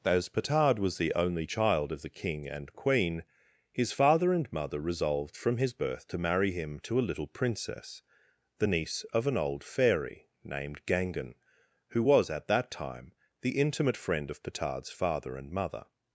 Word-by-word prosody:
As 90 Hz, 0 st, +3 dB
Petard 145 Hz, -6 st, +3 dB
was 95 Hz, -3 st, 0 dB
the 85 Hz, -, +1 dB
only 85 Hz, -2 st, +1 dB
child 105 Hz, -8 st, +2 dB
of -, -, -6 dB
the -, -, -9 dB
king 75 Hz, -3 st, -5 dB
and 70 Hz, 0 st, -9 dB
queen, 95 Hz, -12 st, +2 dB, 0.5 s
his 120 Hz, -3 st, 0 dB
father 160 Hz, +6 st, +6 dB
and 165 Hz, -8 st, +1 dB
mother 75 Hz, -2 st, -4 dB
resolved 75 Hz, -3 st, -1 dB
from 120 Hz, 0 st, 0 dB
his 130 Hz, -1 st, +1 dB
birth 65 Hz, -, -4 dB
to 90 Hz, -, -5 dB
marry 90 Hz, +3 st, +2 dB
him 75 Hz, -4 st, -6 dB
to 115 Hz, -, -2 dB
a 130 Hz, -, +3 dB
little 75 Hz, -, -4 dB
princess, 120 Hz, -5 st, -4 dB, 0.6 s
the 105 Hz, -, +2 dB
niece 85 Hz, -6 st, 0 dB
of 115 Hz, +3 st, 0 dB
an 135 Hz, -5 st, +2 dB
old 70 Hz, -5 st, -2 dB
fairy, -, -, +1 dB
named 70 Hz, +1 st, -7 dB
Gangan, 90 Hz, -8 st, -1 dB, 0.6 s
who 115 Hz, -, +1 dB
was 140 Hz, +4 st, +6 dB
at -, -, -6 dB
that -, -, +3 dB
time 65 Hz, -1 st, -9 dB, 0.3 s
the 125 Hz, +2 st, -1 dB
intimate 140 Hz, -4 st, +2 dB
friend 75 Hz, -2 st, -2 dB
of 75 Hz, -, -9 dB
Petard's -, -, -5 dB
father 65 Hz, -, -2 dB
and 70 Hz, +1 st, -12 dB
mother. 95 Hz, -2 st, -4 dB
90 Hz, 175 wpm, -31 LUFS, 75-120 Hz, 0.6 s, father